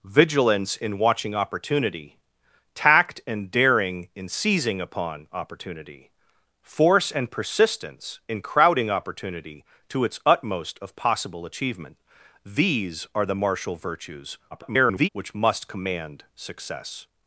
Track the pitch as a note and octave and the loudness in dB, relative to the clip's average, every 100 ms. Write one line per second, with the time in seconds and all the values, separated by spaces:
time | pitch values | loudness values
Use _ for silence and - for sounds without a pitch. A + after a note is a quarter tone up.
0 | F#2+ A2 E3 D3 A#2+ G2+ G2 - A2 G2 | 4 4 6 4 4 2 0 -6 -6 0
1 | A2+ A2+ G#2+ G#2 G2 F#2 - D3 G#2+ E2 | 2 2 -2 -4 -4 -6 -2 -2 -2 -6
2 | C#2+ _ _ _ _ _ _ - D3 D#3 | -16 _ _ _ _ _ _ 2 6 6
3 | F3 - - G#2+ F#2+ B2 C3 A#2+ F#2+ F2+ | 4 -8 -6 -6 -2 2 4 4 0 -6
4 | F2 - F#2 - G#3+ F#3+ A#2+ F#2+ F2 G#2 | -12 -12 -10 -2 0 0 0 -4 -6 -4
5 | E2+ D2+ D2 F2+ F2 - F#2+ E2 D#2 C#2 | -6 -6 -10 -10 -10 -12 -12 -12 -14 -20
6 | _ _ _ _ _ _ _ - D#3+ F#3+ | _ _ _ _ _ _ _ 4 6 6
7 | - D3 B2 - - - A3 - D#2 C2+ | 4 -2 -4 -4 -4 4 4 4 -12 -14
8 | - - - A2 - D3 E3 D#3 A2 G2 | -16 -16 -8 -8 -2 6 6 6 0 0
9 | F#2+ E2+ G2+ E2+ D#2 D2+ _ _ _ C3+ | -2 -10 -8 -10 -12 -18 _ _ _ -2
10 | A#2 - D3 F3 A2+ F#2 - - F#2+ - | -2 0 4 4 2 -6 -6 -12 -16 -4
11 | B2 A2 G2 E2+ E2+ - C3 G2+ C#2+ - | -2 -2 -4 -10 -10 -6 -6 -6 -12 -18
12 | _ _ - _ G2 G#2 F#3+ B2+ F#2 D#2 | _ _ -20 _ -6 0 2 2 -2 -8
13 | - G#2+ G2 G2 G2+ F#2 - E2+ F#2 E2 | -6 -2 0 0 0 0 -4 -6 -8 -8
14 | - D2 C#2+ - _ - - C3 B2+ F#2+ | -12 -14 -14 -16 _ -18 -4 2 2 4
15 | F3 G2+ - G#2 A2+ G2+ - G2 F#2+ F2 | 0 0 -8 0 2 0 -8 -6 -4 -4
16 | D#2+ C#2+ - - - - - C#2+ - - | -6 -14 -20 -18 -16 -14 -10 -10 -10 -16
17 | - _ | -18 _